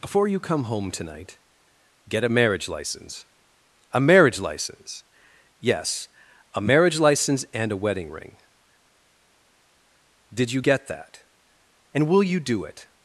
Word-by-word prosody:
Before 200 +1 0
you 195 -2 -2
come 160 -5 -3
home 110 -5 -6
tonight 80 -3 -12 0.7
get 110 +2 -2
a 120 - +2
marriage 120 -1 +2
license - - -9 0.7
a 125 - +1
marriage 140 - +7
license 95 - -8 0.6
yes, - - -2 0.5
a - - -4
marriage 155 +8 +4
license 145 -2 +3
and 110 -2 -3
a - - -5
wedding 95 -5 -4
ring. - - -17 2.0
Did 125 -1 -2
you 135 - -1
get 135 0 +1
that? - - -13 0.7
And 150 +2 +1
will 195 +3 +5
you 185 -1 -1
do 120 - -3
it? - - -17
130 Hz, 135 wpm, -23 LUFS, 110-155 Hz, 2.0 s, marriage